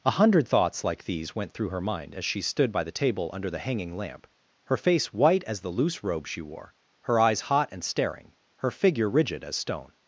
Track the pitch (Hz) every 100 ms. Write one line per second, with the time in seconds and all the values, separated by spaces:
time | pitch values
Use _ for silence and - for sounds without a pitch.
0 | 131 127 220 190 123 113 87 - 92 85
1 | - 85 80 - 104 - 101 92 98 90
2 | 76 87 - 104 - - 127 95 82 -
3 | 139 95 85 98 95 80 127 120 87 87
4 | 95 64 - _ _ _ _ 131 180 175
5 | - 101 147 190 - 101 95 92 165 -
6 | 98 82 73 - 76 78 - _ _ _
7 | - 117 113 107 - 139 147 92 - -
8 | 110 - - _ _ _ 127 - 196 127
9 | 104 123 147 73 73 76 - 85 65 _